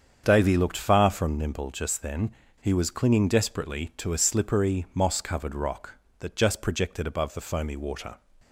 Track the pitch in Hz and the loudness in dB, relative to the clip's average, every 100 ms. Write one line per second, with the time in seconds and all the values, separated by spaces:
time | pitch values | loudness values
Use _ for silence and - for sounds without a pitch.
0 | _ _ - 107 95 90 90 - - 101 | _ _ 4 6 6 4 2 -2 2 4
1 | 101 - 82 76 76 71 67 - 73 - | 4 2 -4 -2 -4 -6 -8 -6 -6 -6
2 | 73 76 110 - _ _ 104 92 85 - | -6 -4 -4 -6 _ _ 0 0 0 0
3 | 127 113 98 110 - - - 71 85 - | 2 4 4 2 0 -6 -8 -8 -8 -8
4 | - 82 - 110 98 107 98 92 87 95 | -4 0 0 0 0 2 2 0 -4 0
5 | 92 - - 80 73 71 71 - - - | 0 0 -6 -6 -6 -4 -6 -6 -16 -20
6 | _ _ 85 - 107 - - 85 90 - | _ _ -12 0 0 2 -4 -2 -4 -4
7 | 78 82 78 - - 85 78 71 73 67 | -6 -4 -4 -6 -6 -4 -4 -6 -8 -10
8 | - - _ _ _ | -12 -18 _ _ _